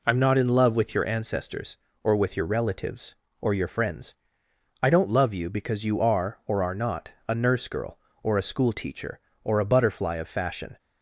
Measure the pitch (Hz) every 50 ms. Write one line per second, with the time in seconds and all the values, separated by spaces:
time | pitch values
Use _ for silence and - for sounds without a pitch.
0 | _ 120 120 127 135 135 131 135 127 123 123 127 127 123 113 113 107 - - 104
1 | 71 90 113 113 110 - - 69 - - - - - - - _ _ _ _ _
2 | _ 107 107 104 101 95 - 101 85 82 104 117 120 110 95 - - 87 - 113
3 | - - - _ _ _ _ _ - 110 101 98 90 85 - - 117 101 80 -
4 | - - - _ _ _ _ _ _ _ _ _ _ _ _ _ - 131 160 180
5 | 190 98 110 131 139 117 104 90 85 87 104 107 - - 113 104 110 107 107 -
6 | 110 117 110 92 87 101 - _ _ - 107 98 92 90 92 98 117 120 90 80
7 | _ - - _ _ - 117 113 120 123 127 120 - - - 69 53 50 - _
8 | _ _ _ _ - 107 107 98 95 - - - 127 120 110 - - - - -
9 | - - - _ _ _ _ _ _ - 107 104 101 101 127 127 123 107 - -
10 | 98 85 85 82 82 - - 101 90 85 - - - - - _ _ _ _ _